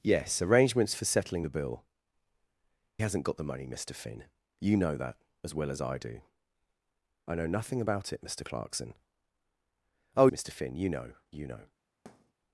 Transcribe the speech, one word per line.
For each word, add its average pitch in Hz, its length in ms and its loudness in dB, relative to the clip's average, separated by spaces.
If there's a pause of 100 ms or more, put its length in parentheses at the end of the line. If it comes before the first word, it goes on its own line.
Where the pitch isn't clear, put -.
"Yes, 82 380 2
arrangements 117 540 6
for - 100 -6
settling 90 400 0
the 78 60 -2
bill." 65 360 -4 (1160)
"Hasn't 104 260 0
got - 120 0
the 80 60 -8
money, 67 220 -6
Mister 62 300 -10
Finn. 57 300 -12 (340)
You 101 180 4
know 85 180 2
that 62 240 -8 (240)
as 73 120 -10
well 73 160 -2
as 69 100 -6
I 65 160 -4
do." 57 240 -10 (1040)
"I 85 60 -4
know 82 140 -2
nothing 110 340 -2
about 101 320 -2
it, - 80 -8
Mister - 220 -10
Clarkson." - 520 -8 (1200)
"Oh 135 160 10
Mister - 200 -8
Finn; 65 240 -6
you 90 140 0
know; 62 260 -4 (160)
you 73 160 -10
know." 53 200 -12 (880)